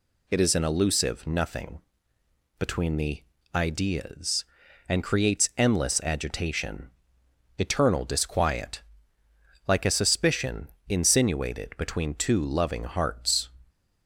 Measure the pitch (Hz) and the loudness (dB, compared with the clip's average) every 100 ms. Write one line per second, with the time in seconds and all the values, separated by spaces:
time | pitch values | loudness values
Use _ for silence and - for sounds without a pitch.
0 | _ _ _ 95 90 85 80 80 101 - | _ _ _ 2 4 4 2 2 2 2
1 | 65 58 78 85 82 - - - _ _ | 0 -4 -4 -2 -2 -6 -12 -16 _ _
2 | _ _ _ _ _ _ - - 85 78 | _ _ _ _ _ _ -4 0 0 0
3 | 76 73 _ _ _ 87 82 78 98 82 | -2 -4 _ _ _ -2 -2 -2 -2 -2
4 | - - 82 - - _ - - - 92 | -6 -10 -4 -4 -6 _ -20 -20 -2 -2
5 | - 101 104 101 - - 120 101 65 - | 2 2 2 2 0 4 4 4 2 0
6 | - 76 73 - 82 - 52 52 - _ | -2 -4 -4 -4 -4 -4 -6 -10 -16 _
7 | _ _ _ _ _ - - - 139 76 | _ _ _ _ _ -6 -2 4 4 2
8 | 64 69 - - 82 60 50 - - - | -2 -2 -2 2 2 0 -8 -14 -18 -20
9 | _ _ _ _ _ _ - 95 101 - | _ _ _ _ _ _ 0 2 2 2
10 | 101 - 165 160 127 113 - _ - 95 | 2 2 2 0 -4 -8 -12 _ -4 0
11 | 82 131 120 71 64 62 - - - - | 4 4 4 0 -4 -6 -10 -8 -4 -2
12 | 78 71 - 110 71 73 85 58 58 92 | -4 -4 0 0 0 0 -2 -2 -6 -2
13 | 71 - - - - - - _ _ _ | -2 -2 -2 -2 -2 -18 -20 _ _ _